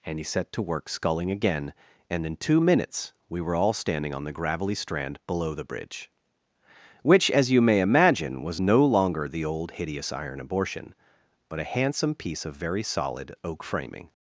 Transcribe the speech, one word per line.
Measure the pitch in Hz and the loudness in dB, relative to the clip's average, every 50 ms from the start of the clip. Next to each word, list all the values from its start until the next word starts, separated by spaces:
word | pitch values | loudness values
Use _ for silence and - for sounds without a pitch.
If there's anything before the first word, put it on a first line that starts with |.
| _ | _
And | 85 80 | -6 -6
he | 78 76 | -6 -6
set | - - 98 85 _ - | -4 -4 -4 -4 _ -6
to | - | -6
work | 101 85 82 76 _ - | -4 -2 -4 -4 _ -8
sculling | - - - 85 80 82 87 92 | -10 -2 0 0 0 0 0 -2
again, | 98 101 110 101 82 73 71 71 - _ _ _ _ _ _ _ | -2 0 0 0 0 0 -4 -6 -10 _ _ _ _ _ _ _
and | 87 85 80 | -4 -4 -2
in | 80 82 | -4 -6
two | - - - 156 160 | -6 0 2 2 4
minutes | 165 175 180 123 - _ - - - - _ _ _ _ | 6 4 4 4 2 _ -8 -12 -12 -12 _ _ _ _
we | 85 87 | -6 -4
were | 82 82 85 | -2 0 0
all | 85 95 107 | 2 2 2
standing | 110 - - - 85 76 73 73 69 | 0 0 -2 -2 -2 -2 -2 -4 -6
on | 69 71 | -6 -6
the | 76 | -8
gravelly | 71 78 82 78 82 82 98 98 104 | -6 -4 -2 -2 -2 -2 -2 -4 -4
strand | - - - 85 73 69 69 71 - _ | -4 -6 -6 -6 -6 -4 -6 -8 -10 _
below | - 90 85 82 80 76 | -4 -4 -2 -2 -4 -4
the | 73 69 | -6 -8
bridge, | - 62 - 50 _ - - - _ _ _ _ _ _ _ _ _ _ _ _ _ - - - - _ _ | -8 -10 -10 -10 _ -14 -16 -16 _ _ _ _ _ _ _ _ _ _ _ _ _ -20 -20 -20 -20 _ _
which, | _ 131 180 190 - - | _ 6 6 6 6 4
as | - 139 131 120 | 4 4 4 6
you | 131 123 | 6 6
may | 120 117 107 98 | 8 8 6 6
imagine, | 92 98 117 151 180 180 135 104 80 67 65 64 | 4 4 6 6 6 6 4 2 -2 -6 -6 -6
was | 67 85 85 90 | -6 -6 -2 0
no | 92 95 107 127 147 | 4 6 6 6 6
longer | 143 117 98 95 92 82 78 73 | 6 6 4 4 4 0 -2 -4
the | 69 67 82 78 | -4 -4 -4 -4
old | 78 80 80 85 87 | -2 -4 -4 -6 -8
hideous | - - 87 78 73 71 69 - - | -6 -8 -6 -6 -6 -6 -6 -6 -8
iron | 69 76 67 67 67 | -8 -8 -8 -8 -10
abortion, | 65 - 92 95 95 - - - - - - _ _ _ _ _ _ _ _ _ _ _ | -8 -2 0 0 0 0 -4 -10 -12 -14 -18 _ _ _ _ _ _ _ _ _ _ _
but | 80 78 | -8 -6
a | 78 - - | -6 -4 -2
handsome | 117 131 139 143 - - 151 156 | 0 0 0 0 0 -2 -2 -2
piece | - - 87 78 - - | -4 -6 -6 -6 -6 -8
of | 80 73 | -10 -8
very | 73 85 82 90 104 110 | -6 -4 -2 -2 -2 -4
solid | - - - 71 69 62 65 69 69 - _ - | -2 -2 -2 -2 -2 -4 -6 -10 -12 -12 _ -8
oak | 87 82 - - | -8 -8 -8 -8
framing. | - - 85 65 - - - 87 - _ _ _ | -4 -4 -4 -4 -6 -12 -14 -18 -20 _ _ _